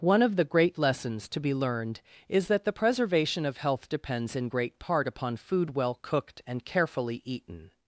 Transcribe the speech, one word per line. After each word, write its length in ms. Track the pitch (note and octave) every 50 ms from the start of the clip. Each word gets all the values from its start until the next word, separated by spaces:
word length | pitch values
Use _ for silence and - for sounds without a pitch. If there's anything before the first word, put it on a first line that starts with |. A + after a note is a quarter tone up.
One 220 | E3 F3 G3 A3 A#3+
of 120 | A#3+ G3+
the 100 | F3 E3
great 340 | C#3+ - E3+ E3+ F3+ - D#3
lessons 500 | D3+ C3+ B2+ - - B2 A2+ G#2+ - -
to 100 | - D#3
be 140 | C#3+ C#3+ C#3
learned 480 | C3+ C3+ B2+ A#2+ A2+ A2+ A2+ A2+ - _ _ - - _
is 200 | _ - G3 F3+
that 160 | - G#3 G3+ _
the 100 | G#3
preservation 760 | G3+ - A3 A3+ B3+ B3+ B3 G3 F3 D#3+ D#3 D3+ - F3+ D3+
of 140 | C#3+ C3
health 320 | - C#3+ D3 C3+ B2 - _
depends 460 | D#3 D#3 - - B2+ A#2+ A#2 A2+ -
in 140 | C3 B2
great 340 | A#2 C3 B2 A#2+ B2 _ _
part 260 | - - F3 D3+ C3+
upon 300 | B2+ - - C3+ B2 A#2+
food 400 | A2+ - - F#3+ F#3 F3 D#3 B2+
well 240 | C#3 B2+ B2 B2 _
cooked 400 | - - - C#3+ - - _ - - -
and 160 | B2 B2 -
carefully 580 | - - F#3 E3 D3+ - C3+ B2 A#2 A#2+ B2 _
eaten. 460 | C3 B2+ A#2+ _ - F#2 E2 D#2+ - _ _ _